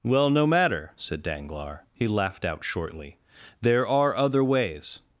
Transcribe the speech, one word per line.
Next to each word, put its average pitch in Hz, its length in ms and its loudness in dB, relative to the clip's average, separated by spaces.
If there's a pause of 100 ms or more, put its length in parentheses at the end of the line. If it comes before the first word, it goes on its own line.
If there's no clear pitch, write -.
"Well, 135 280 2
no 151 160 4
matter!" 151 480 0
said - 260 -6
Danglar. 73 640 -8 (100)
He 117 140 0
laughed 101 360 0
out 80 220 -6
shortly. 80 540 -6 (420)
"There 120 260 2
are 139 280 2
other 135 280 2
ways! 120 580 -2 (200)